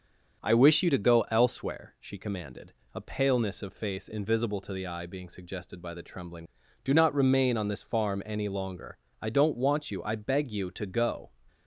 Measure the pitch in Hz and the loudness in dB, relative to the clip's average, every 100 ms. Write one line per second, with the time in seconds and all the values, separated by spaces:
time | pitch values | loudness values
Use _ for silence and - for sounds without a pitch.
0 | _ _ _ _ 104 117 143 151 180 135 | _ _ _ _ 2 6 6 6 2 2
1 | 113 120 - 113 123 - 95 73 - _ | 6 4 4 4 4 2 -4 -6 -12 _
2 | - 98 107 95 73 - 87 _ _ 107 | -14 -8 -4 -4 -6 -12 -14 _ _ -12
3 | - - 139 127 107 - 98 - 107 95 | -8 0 2 4 2 -2 -8 -4 -4 -4
4 | - 107 101 113 113 101 - 95 92 85 | -4 -6 0 2 2 -2 -4 -6 -4 -6
5 | 87 92 90 - 90 92 - 90 85 85 | -6 -8 -10 -12 -8 -8 -8 -10 -8 -8
6 | 82 95 87 85 82 _ _ _ - 147 | -10 -10 -10 -10 -14 _ _ _ 2 4
7 | 160 143 135 135 131 117 104 101 - 113 | 4 4 4 4 2 2 0 -4 -2 -2
8 | 107 98 107 107 104 98 95 90 62 - | 0 -2 -4 -4 -2 -2 -4 -8 -12 -16
9 | _ _ 113 120 156 120 131 147 - 98 | _ _ -2 2 2 2 0 0 -2 -6
10 | - 110 104 139 143 104 92 - 101 117 | -4 -4 -2 -2 0 -4 -4 -4 -4 0
11 | 117 85 - _ - _ | 0 -2 -12 _ -20 _